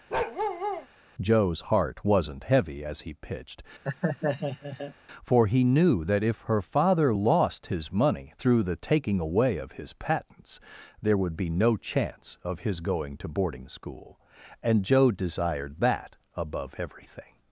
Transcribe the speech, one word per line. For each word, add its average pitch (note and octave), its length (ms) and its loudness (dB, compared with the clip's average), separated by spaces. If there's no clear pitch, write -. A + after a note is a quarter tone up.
Joe's G2 420 2
heart E2 440 -2
wasn't F2 400 2
heavy E2+ 400 0
as D2+ 160 -6
he E2 120 -10
pitched, - 500 -12
for A#2 240 4
he B2+ 160 4
knew B2+ 420 4
that G2+ 180 2
if A2 180 0
her A2 200 0
father D#3 520 2
lost A2+ 560 2
his D#2+ 240 -4
money F#2 460 0
through A#2+ 260 4
the F2 120 -2
taking G#2+ 440 0
away F2+ 380 2
of C2+ 160 -8
his - 200 -12
patents - 680 -6
there G#2 160 2
would F2+ 180 0
be F2+ 140 -2
no G#2 260 2
chance - 680 -6
of F2 160 -4
his F#2 200 -4
going E2 380 -4
to - 100 -8
boarding D2+ 400 -4
school, - 520 -14
and A2 200 2
Joe C3 280 6
desired E2 680 -2
that A#2+ 360 -2
above D2+ 420 -6
everything. - 600 -12